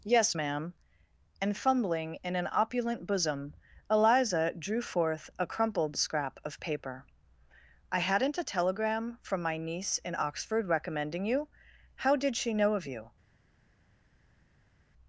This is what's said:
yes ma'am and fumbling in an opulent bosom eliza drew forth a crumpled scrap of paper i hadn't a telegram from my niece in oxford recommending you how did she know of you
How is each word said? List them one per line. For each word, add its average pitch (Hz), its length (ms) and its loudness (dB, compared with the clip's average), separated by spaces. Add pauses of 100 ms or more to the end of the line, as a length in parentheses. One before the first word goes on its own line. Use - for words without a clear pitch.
yes 220 320 4
ma'am 151 420 -2 (640)
and 202 160 0
fumbling 170 680 0
in 180 140 -2
an 175 160 0
opulent 233 520 0
bosom 156 480 -2 (380)
eliza 214 680 4
drew 208 240 -2
forth 160 560 -2
a 185 80 -2
crumpled 175 520 0
scrap 147 480 -2
of - 160 -8
paper 135 440 -6 (880)
i 185 80 0
hadn't 196 400 2
a - 60 -4
telegram 220 760 0
from 180 200 -2
my 160 140 -2
niece 165 420 -4
in 170 160 -6
oxford 190 540 -2
recommending 156 560 -2
you 269 240 -2 (480)
how 277 180 4
did 269 220 0
she 233 160 -2
know 208 220 2
of 170 120 -4
you 113 240 -10 (2000)